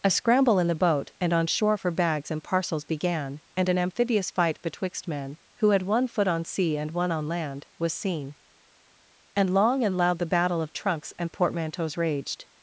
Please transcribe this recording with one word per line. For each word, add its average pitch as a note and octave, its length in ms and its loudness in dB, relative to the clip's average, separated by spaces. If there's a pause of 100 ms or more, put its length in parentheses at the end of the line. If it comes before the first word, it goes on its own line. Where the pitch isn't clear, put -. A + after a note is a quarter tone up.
A G3 60 4
scramble A#3+ 480 4
in F3 80 4
the E3+ 100 2
boat D#3+ 360 2 (100)
and F3 100 0
on E3 140 4
shore G#3+ 320 0
for F#3 160 -2
bags D#3+ 400 -2
and D#3 100 -4
parcels F3 440 -2
began, D3+ 560 -4 (160)
and F#3 100 2
an F3+ 100 2
amphibious G3+ 540 0
fight E3 300 0
betwixt - 480 -6
men, C#3+ 280 -6 (200)
who G#3 140 4
had F#3+ 120 2
one A3 240 0
foot G3+ 200 0
on E3 180 0
sea E3 320 -2
and D3+ 140 -4
one F3 200 -2
on D#3 160 -2
land, D3+ 400 -6 (100)
was E3 160 -2
seen; D3 440 -6 (1000)
and F#3+ 180 2
long A#3 300 4
and F#3+ 140 0
loud F3 220 2
the F3 60 0
battle F3 360 0
of D#3+ 100 -4
trunks - 480 -4
and E3+ 140 -4
portmanteaus D#3+ 640 -2
raged! D#3 500 -4 (160)